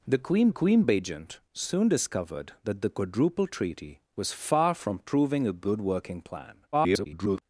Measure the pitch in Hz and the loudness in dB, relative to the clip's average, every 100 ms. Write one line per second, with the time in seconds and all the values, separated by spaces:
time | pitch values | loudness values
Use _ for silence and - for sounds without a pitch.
0 | - 131 - 196 233 - 175 226 147 101 | 0 -2 2 4 4 4 4 6 6 2
1 | 95 78 80 - _ - - 180 226 143 | 0 -10 -12 -20 _ -12 -4 2 4 2
2 | - 95 85 73 71 - - 98 104 - | 0 -4 -4 -8 -10 -8 -6 -2 -2 -2
3 | 95 98 165 175 196 - 92 80 76 71 | -2 0 0 0 -6 -2 -4 -4 -14 -16
4 | _ - 95 - - 156 170 170 104 95 | _ -8 -8 -6 0 2 2 0 -4 -6
5 | - 143 143 143 120 87 98 107 98 92 | -2 0 2 0 -2 -2 -2 -2 0 -2
6 | - 87 - 82 65 - _ 147 165 202 | -4 -12 -10 -14 -14 -20 _ 0 2 0
7 | - 82 101 95 | -2 -4 -2 -2